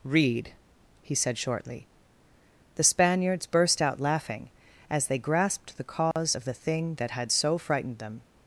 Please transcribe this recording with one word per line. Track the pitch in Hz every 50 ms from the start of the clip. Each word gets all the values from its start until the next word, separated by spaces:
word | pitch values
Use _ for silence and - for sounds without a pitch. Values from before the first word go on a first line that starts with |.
| -
"Read," | 131 139 160 151 127 117 113 - - - - _ _ - _ - _ _ _
he | _ - 147
said | - - 131 120
shortly. | - - 131 120 - - 120 120 117 120 _ _ _ _ _ _ _ _ _ _ _ _ _ _ _ _ _ _
The | - 160
Spaniards | - - - 180 175 180 185 180 185 185 170 -
burst | - - 170 175 170 - -
out | 160 139 - -
laughing | 139 147 156 156 - - 110 110 127 - - - - - - - - -
as | 151 147 -
they | - 135 131
grasped | 110 147 156 170 190 202 - - - - -
the | - 131
cause | - - - 160 160 - 165 165 151
of | - - -
the | 135
thing | 120 - - 160 160 160 165 165 160
that | - 120 117
had | - 123 120 113
so | - - - 151 165
frightened | 170 - - 151 135 - 131 120
them. | 110 113 107 107 120 - _ _ - _